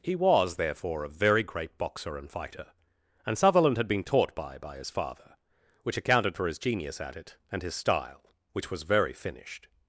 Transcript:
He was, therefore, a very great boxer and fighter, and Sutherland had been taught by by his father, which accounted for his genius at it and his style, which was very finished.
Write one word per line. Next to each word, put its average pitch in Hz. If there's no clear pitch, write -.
He 185
was, 135
therefore, 78
a 73
very 104
great 82
boxer 76
and 71
fighter, -
and 113
Sutherland 170
had 110
been 98
taught 117
by 67
by 71
his 67
father, -
which 117
accounted 110
for 101
his 95
genius 90
at 73
it -
and 95
his 85
style, 69
which -
was 80
very 92
finished. -